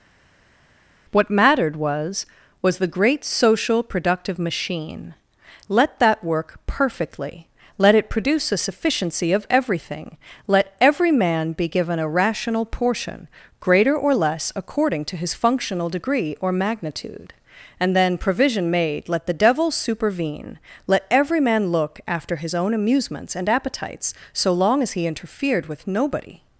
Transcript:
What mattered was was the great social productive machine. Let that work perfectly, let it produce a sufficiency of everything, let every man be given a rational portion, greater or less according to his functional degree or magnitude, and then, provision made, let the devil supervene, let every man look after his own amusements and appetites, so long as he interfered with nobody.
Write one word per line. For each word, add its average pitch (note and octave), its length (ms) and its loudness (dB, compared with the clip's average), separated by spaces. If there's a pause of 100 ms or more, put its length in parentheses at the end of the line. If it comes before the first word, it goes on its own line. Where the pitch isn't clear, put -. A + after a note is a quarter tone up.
(1120)
What G3+ 180 4
mattered G#3 460 4
was D3+ 500 -4 (360)
was F3+ 160 2
the F#3 100 0
great G#3+ 360 0
social A3+ 600 2
productive F3+ 540 -2
machine. E3+ 760 -6 (540)
Let A3+ 320 0
that A3 240 2
work D#3+ 420 -4
perfectly, - 840 -4 (300)
let G3+ 160 8
it G#3+ 160 4
produce C#4 420 0
a F#3+ 60 -2
sufficiency E3+ 760 -2
of G#3+ 180 0
everything, F3 680 -2 (320)
let G3 320 4
every D4+ 320 4
man E3 400 2
be E3+ 160 -2
given E3+ 320 0
a D#3 80 -2
rational G#3+ 580 0
portion, - 600 -4 (320)
greater G#3+ 360 4
or C#4+ 200 2
less D#3+ 400 -2
according G3 500 -2
to - 100 -8
his E3+ 180 -6
functional G3 560 0
degree F#3 500 -2
or F#3 120 -2
magnitude, F#3+ 840 -6 (460)
and F#3 160 2
then, F#3 220 4
provision G3+ 520 0
made, E3 380 -2
let E3 180 -4
the F3 80 -2
devil B3+ 360 2
supervene, F3+ 880 -4 (280)
let F#3+ 240 2
every C#4+ 300 2
man A3 280 2
look E3 400 -2
after E3+ 280 -4
his D#3+ 180 -6
own F#3 200 0
amusements A3 640 -2
and F#3 120 -4
appetites, - 640 -4 (200)
so - 200 0
long G3+ 300 2
as A3+ 100 -4
he E3+ 140 -4
interfered E3 600 -4
with D3+ 180 -10
nobody. G3 560 -4 (180)